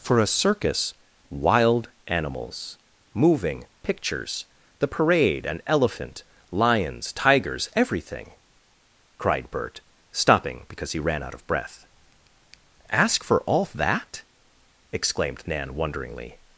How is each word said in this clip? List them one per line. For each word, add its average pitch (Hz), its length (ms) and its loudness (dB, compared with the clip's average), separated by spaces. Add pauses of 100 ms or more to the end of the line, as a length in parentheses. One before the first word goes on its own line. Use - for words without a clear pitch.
"For 120 180 2
a 110 60 4
circus - 680 0 (340)
wild 113 600 2 (160)
animals 67 720 -6 (360)
moving 101 520 2 (180)
pictures - 640 -6 (320)
the 139 80 2
parade 151 580 2
an 80 220 -4
elephant 131 560 0 (260)
lions, 92 640 0
tigers 117 640 2
everything!" - 560 -4 (880)
cried 69 320 -2
Bert, 60 300 -8 (300)
stopping 67 560 2
because - 260 -8
he 82 60 -4
ran 76 220 -2
out 64 140 -10
of - 120 -20
breath. - 380 -6 (1040)
"Ask 160 360 2
for - 160 4
all 170 340 0
that?" - 480 -2 (720)
exclaimed - 520 -4
Nan, 71 300 -6
wonderingly. 65 640 -6 (200)